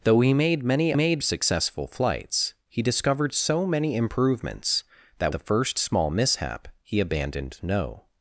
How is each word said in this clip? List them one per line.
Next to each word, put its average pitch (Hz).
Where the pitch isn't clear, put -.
Though 113
he 131
made 151
many 143
made 156
successful -
flights, -
he -
discovered 139
so 165
many 151
improvements 117
that 80
the 78
first -
small 82
mishap 80
he 107
abandoned 71
No. 85